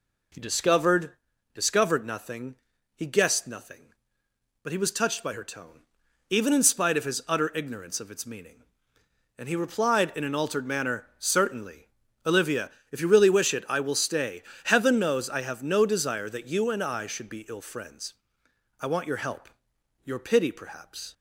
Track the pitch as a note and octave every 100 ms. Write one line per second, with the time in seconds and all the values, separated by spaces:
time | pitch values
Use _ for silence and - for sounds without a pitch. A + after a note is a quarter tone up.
0 | _ _ _ - A2 - F3+ E3+ E3 F3
1 | D#3+ _ _ _ _ - - G#3 G#3 D3+
2 | A2 A2 - A#2 B2+ C3 _ _ _ _
3 | D3+ D#3+ F3 - C3 G#2+ - - _ _
4 | _ _ _ _ _ _ D#3+ F3+ G3 -
5 | A3+ - C3+ G2+ G2 G#2 E2 D#2+ _ _
6 | _ _ _ G3+ A#3 C#4+ - - E3+ D#3
7 | C3+ B2 - D#3+ D#3 D#3+ C#3+ A2 F2 -
8 | G#2+ A2 A#2+ G#2+ D#2+ C2 _ _ _ _
9 | _ _ _ - B2+ E3+ E3 - A3+ A3+
10 | E3+ - C#3+ C#3+ D3+ C#3+ B2+ C#3 C3 A#2
11 | - _ - F3 G3 A#2+ G2 D2+ _ _
12 | _ _ D#3+ F3+ D#3 C3+ G2 _ _ C3+
13 | E3+ G#3 G3 G3 F#3 B2 - C3+ C#3 C#3
14 | - D#3+ B2 F2 - - - A#3 B3 A#3+
15 | F3 C3+ A#2+ C3+ C3 B2 C#3 G3 G#3+ G#3
16 | C#3+ A2 G#2 A#2+ B2 F3+ A3+ G#3+ E3 A#2
17 | G#2+ - A2 A2+ G#2+ G#2+ - A#2+ F2 C#2+
18 | - _ _ _ _ _ _ _ C3+ E3+
19 | D#3 B2 C#3+ G2 - _ _ _ _ _
20 | C3 B2+ - A#3 D#3 - - D#2 - -
21 | - _